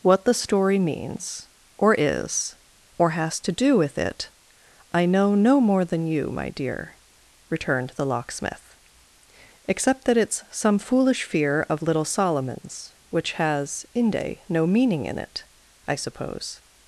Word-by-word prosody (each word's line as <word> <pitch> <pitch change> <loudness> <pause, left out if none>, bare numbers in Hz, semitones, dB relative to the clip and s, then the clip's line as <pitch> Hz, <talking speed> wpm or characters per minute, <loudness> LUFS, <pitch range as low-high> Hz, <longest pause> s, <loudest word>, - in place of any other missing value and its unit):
'What 190 +1 +5
the 245 - +6
story 195 -3 +2
means, 165 -7 -5 0.3
or - - +6
is, - - 0 0.4
or 170 -1 +4
has 160 -1 -2
to - - -2
do 255 +7 +4
with 150 -8 0
it, - - -4 0.6
I 175 0 +3
know 195 +3 +4
no 250 +7 +6
more 195 -5 +4
than 170 -2 -2
you, 155 -3 -2
my - - -6
dear,' - - -7 0.5
returned 140 -5 -2
the 145 - -2
locksmith, 125 -2 -6 0.9
'except 260 +8 +1
that 245 -2 +4
it's 215 -3 +1
some 210 -2 +2
foolish 255 +3 +2
fear 150 -2 0
of 155 - -1
little 160 -1 0
Solomon's 150 -8 -3 0.2
which 165 -1 -1
has, 150 -4 -2
inde, 230 -4 -1
no 165 -2 +1
meaning 205 - +2
in - - -6
it, - - -9 0.4
I - - 0
suppose. - - -8
180 Hz, 145 wpm, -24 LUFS, 160-210 Hz, 0.9 s, the